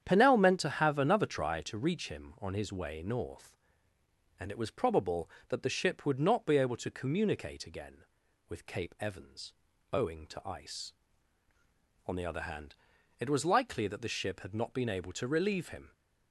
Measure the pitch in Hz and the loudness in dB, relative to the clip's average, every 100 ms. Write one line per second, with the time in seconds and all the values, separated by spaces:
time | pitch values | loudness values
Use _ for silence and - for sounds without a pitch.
0 | - 185 269 247 185 185 147 - 156 143 | 4 8 8 10 8 6 0 2 2 4
1 | 139 208 147 - 78 80 - 104 123 85 | 4 4 2 0 -2 -2 -4 -2 -2 -2
2 | - 76 71 - 98 98 107 95 78 78 | -6 -10 -12 -8 -4 -2 -2 -4 -6 -6
3 | 90 120 73 65 - _ _ _ _ _ | -4 -2 -4 -10 -20 _ _ _ _ _
4 | _ _ _ _ 95 101 110 - 254 202 | _ _ _ _ -10 -6 -6 -2 2 2
5 | 98 85 82 - - 123 127 - 180 165 | 2 -2 -4 -16 -6 -4 -2 0 -2 0
6 | 147 131 165 226 - 147 131 120 113 - | -2 2 2 2 2 2 2 -2 -6 -6
7 | 131 175 214 143 76 71 - 80 71 67 | -2 0 0 -2 -6 -12 -12 -12 -14 -18
8 | _ _ _ _ _ 85 - 104 85 - | _ _ _ _ _ -14 -8 -6 -6 -6
9 | 107 90 69 67 - _ _ _ _ - | -8 -8 -18 -16 -18 _ _ _ _ -2
10 | 98 80 76 - 98 82 - - - _ | -2 -4 -12 -12 -10 -10 -10 -12 -12 _
11 | _ _ _ _ _ _ _ _ _ _ | _ _ _ _ _ _ _ _ _ _
12 | - 90 87 80 82 76 73 - _ _ | -6 -4 -4 -6 -6 -8 -12 -20 _ _
13 | _ _ 135 143 165 226 247 - 104 101 | _ _ -2 0 4 2 2 -2 -2 -2
14 | 110 - 98 92 101 107 117 135 120 95 | -6 -4 -4 -6 -6 -4 -4 -2 -2 -2
15 | 92 - 123 160 196 190 - 69 71 _ | -6 -6 -2 0 0 -2 -6 -12 -16 _
16 | _ _ _ | _ _ _